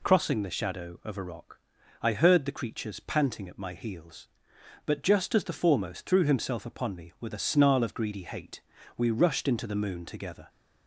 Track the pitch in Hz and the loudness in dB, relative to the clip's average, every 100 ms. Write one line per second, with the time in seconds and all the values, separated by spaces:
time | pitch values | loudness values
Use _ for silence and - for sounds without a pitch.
0 | - 185 - 117 98 - 101 95 87 87 | 4 4 4 -2 -2 -4 -4 -4 -10 -10
1 | - 98 90 82 _ - _ _ _ _ | -8 -6 -8 -10 _ -20 _ _ _ _
2 | 117 104 165 180 135 - 113 - 110 - | -2 4 6 6 2 -6 -8 -6 -10 -10
3 | - 151 139 - 92 - 95 90 117 87 | -2 0 0 -2 -10 -8 -10 -8 -10 -10
4 | 82 - - _ _ _ - - - 143 | -14 -20 -20 _ _ _ -20 -10 -2 -2
5 | 175 202 - 214 - - 170 135 90 87 | 4 2 4 0 0 0 4 4 2 -8
6 | - 190 147 135 - 117 - - 120 87 | 2 4 4 2 0 -6 -8 -6 -6 -6
7 | 85 _ 117 101 - 147 143 135 113 - | -12 _ -8 -6 0 4 6 4 0 -2
8 | 110 98 87 98 82 - _ _ - - | -4 -4 -8 -12 -12 -20 _ _ -18 -2
9 | 120 113 160 - - 117 101 104 104 87 | 0 4 2 2 0 0 -2 -2 -2 -4
10 | 85 92 95 82 78 _ _ _ | -8 -10 -10 -10 -18 _ _ _